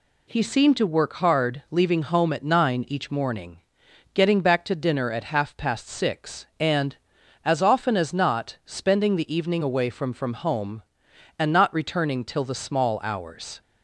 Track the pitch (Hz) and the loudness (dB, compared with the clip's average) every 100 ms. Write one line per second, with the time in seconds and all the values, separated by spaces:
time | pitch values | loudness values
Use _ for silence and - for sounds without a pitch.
0 | _ _ _ 233 - 269 294 262 202 160 | _ _ _ -4 0 4 4 6 2 2
1 | 151 - 175 143 123 131 _ 165 180 170 | 0 2 2 4 2 -4 _ 0 2 2
2 | 147 170 170 143 143 170 147 123 117 139 | 2 2 2 -2 0 2 2 0 -4 -8
3 | - 143 135 110 87 85 _ _ _ _ | -4 -4 -4 -4 -10 -18 _ _ _ _
4 | _ - 190 208 175 175 - 175 165 143 | _ 2 4 4 4 2 0 -2 0 0
5 | 123 113 - 151 147 - 143 117 - - | -2 -4 -2 -2 -2 -4 -4 -4 -8 -4
6 | 160 85 - - - _ 160 147 139 - | -4 -4 -12 -18 -20 _ 0 0 -2 -6
7 | _ _ _ _ 147 160 190 247 - 208 | _ _ _ _ -2 2 4 2 2 0
8 | 156 180 175 117 - - - - - 202 | 0 0 0 0 -6 -18 -16 -4 0 2
9 | 208 185 151 160 165 170 147 127 123 - | 2 0 0 -2 -2 -2 0 0 -2 -2
10 | 131 120 127 113 170 120 101 110 _ _ | -6 -4 -6 -4 -4 -4 -6 -10 _ _
11 | _ _ - - 151 170 196 160 - 180 | _ _ -20 -4 0 2 2 0 -4 -4
12 | 156 131 120 151 131 131 - 139 123 107 | -2 -4 -4 -4 -4 -6 -4 -2 0 -2
13 | 104 101 82 80 - - _ _ | -4 -6 -8 -16 -18 -18 _ _